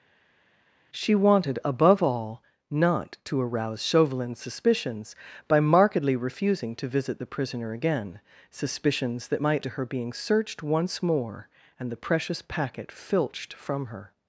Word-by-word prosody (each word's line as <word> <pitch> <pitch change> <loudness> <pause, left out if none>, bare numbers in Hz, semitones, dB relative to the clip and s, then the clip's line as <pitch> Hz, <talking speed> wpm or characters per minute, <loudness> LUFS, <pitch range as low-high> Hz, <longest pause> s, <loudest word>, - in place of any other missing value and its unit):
She 215 - +1
wanted, 200 - +5
above 165 +8 +6
all, 115 -7 -1 0.3
not 170 +3 +1
to 140 - -2
arouse 110 -3 -3
Chauvelin's 130 -7 +2
suspicions 125 - -1 0.3
by 155 -1 +6
markedly 170 -3 +5
refusing 125 - -2
to 135 - -6
visit 135 +1 -2
the 125 - -8
prisoner 120 -5 -5
again 115 - -3 0.3
suspicions 130 -5 -2
that - - -2
might 150 -1 +1
to 130 - -5
her 130 - -5
being 120 -2 -5
searched 215 - -1
once 160 +5 -1
more 120 - -2 0.3
and 125 -1 -6
the 115 - -7
precious 165 +3 -2
packet 140 -6 -6
filched - - -3
from 140 -1 -5
her. 105 -4 -14
135 Hz, 140 wpm, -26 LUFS, 120-160 Hz, 0.3 s, above